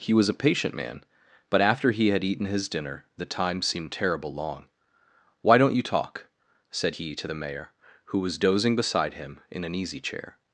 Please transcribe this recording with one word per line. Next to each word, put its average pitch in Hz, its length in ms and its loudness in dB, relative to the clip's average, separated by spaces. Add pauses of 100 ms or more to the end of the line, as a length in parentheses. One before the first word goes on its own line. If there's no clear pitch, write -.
He 110 140 2
was 104 140 6
a 104 40 -2
patient - 400 0
man, 60 300 -10 (480)
but 98 100 6
after 117 300 4
he 107 160 2
had 101 160 2
eaten 98 240 -2
his 98 200 -2
dinner 73 380 -8 (120)
the 87 80 -6
time 92 340 -2
seemed 85 320 -4
terrible 78 400 -2
long. 71 320 -6 (800)
"Why 113 160 8
don't 127 180 4
you 123 60 2
talk?" - 440 -4 (440)
said - 260 -2
he 78 220 -8
to - 120 -8
the 82 80 -6
Mayor, 76 380 -8 (360)
who 98 120 -2
was 92 180 -2
dozing 104 380 2
beside 85 400 0
him 71 240 -12 (140)
in 87 100 -6
an 85 100 -6
easy 95 280 -6
chair. - 360 -10 (160)